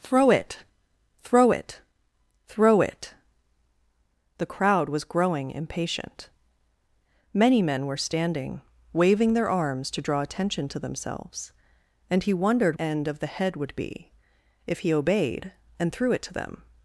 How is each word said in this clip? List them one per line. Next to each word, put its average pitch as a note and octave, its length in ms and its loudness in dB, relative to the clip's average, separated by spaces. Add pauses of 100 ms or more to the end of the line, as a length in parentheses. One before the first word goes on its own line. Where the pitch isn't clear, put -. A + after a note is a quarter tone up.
"Throw C4 300 4
it! A#2 300 0 (600)
Throw B3 300 6
it! - 320 -4 (640)
Throw G#3+ 320 6
it!" - 360 -4 (1200)
The F3 80 -6
crowd F#3+ 420 0
was D3 160 -4
growing E3+ 480 -2
impatient. - 760 -8 (1040)
Many A#3 280 6
men C#3 240 0
were C#3 120 -6
standing, D#3 640 -4 (320)
waving G3+ 400 4
their A3+ 160 0
arms C#3 420 -2
to - 100 -6
draw C#3+ 200 -2
attention D3+ 480 -4
to D3 100 -8
themselves, - 720 -10 (580)
and F3+ 140 2
he G3+ 100 0
wondered F#3+ 460 0
end D3+ 300 -2
of D3+ 100 -6
the D3 100 -6
head F#3 280 -4
would C#3+ 200 -8
be, - 340 -10 (560)
if E3+ 140 -4
he E3 140 0
obeyed F3 580 0 (260)
and E3+ 140 -2
threw B3 200 -2
it - 100 -2
to - 100 -14
them. - 320 -10 (200)